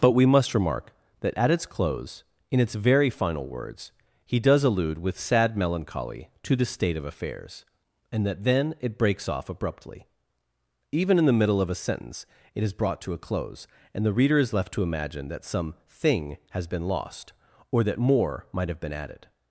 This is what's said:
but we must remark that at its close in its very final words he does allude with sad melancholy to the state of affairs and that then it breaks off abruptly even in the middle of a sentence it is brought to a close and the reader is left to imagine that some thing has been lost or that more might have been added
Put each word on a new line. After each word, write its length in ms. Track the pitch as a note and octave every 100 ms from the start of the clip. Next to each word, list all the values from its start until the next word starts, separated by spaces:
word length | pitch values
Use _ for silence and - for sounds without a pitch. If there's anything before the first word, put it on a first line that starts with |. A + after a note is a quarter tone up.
but 100 | B2+
we 140 | B2
must 300 | C3 C#3 B2+
remark 380 | A2+ F2 A#1+ - _ _ _
that 160 | - -
at 140 | B2
its 160 | E3+ -
close 560 | - F2 B1 - - _ _ _
in 100 | B2+
its 160 | A#2
very 360 | G#2+ A2 C3+ C#3+
final 340 | - F2+ D#2
words 460 | C2 B1 A1 A1 - _ _ _
he 140 | _ B2
does 240 | A#2+ C#3+
allude 340 | C#3 F#2+ D#2+ D#2+
with 220 | F#2 -
sad 360 | - A#2+ A2+
melancholy 760 | G#2+ F2 E2+ D#2 - A#1+ A1+ - _
to 140 | -
the 100 | C3
state 320 | B2 - F2+ D#2
of 80 |
affairs 580 | D2 - D#2+ G1+ G1+ - _ _ _ _ _
and 140 | A2
that 180 | G2+ F2
then 300 | A2+ B2+ D3+ D#3
it 180 | B2 G#2+
breaks 320 | A2 F#2+ -
off 180 | C2+ -
abruptly 600 | F2 F2 - - - - _ _ _ _ _ _ _ _
even 280 | D#3 F#3 F#3
in 60 |
the 80 | D3+
middle 280 | A#2 G#2+ G2+
of 80 | F2+
a 60 |
sentence 500 | F2+ - - A#1 - - _ _
it 80 | -
is 100 | G#2
brought 260 | - G2+ D#2+
to 120 | -
a 40 | E2+
close 500 | - F#2+ A1+ G1+ - _ _
and 100 | -
the 100 | G#2+
reader 260 | G2+ C#3 D3+
is 140 | C3
left 200 | G2+ -
to 100 | -
imagine 440 | F2 D#2 D2+ D#2 C#2+
that 180 | D2+
some 300 | - F#2+ E2 - _
thing 500 | _ D#3+ G#2+ D2 C#2+ _
has 180 | F#2+ E2+
been 200 | F2+ F2
lost 460 | F2+ - - - _ _ _ _
or 140 | A#2+
that 160 | G#2 G2
more 480 | B2 C3 E2+ C2 -
might 180 | F2+ F2
have 120 | D#2+
been 120 | D2+
added 340 | D2+ D2 - - _ _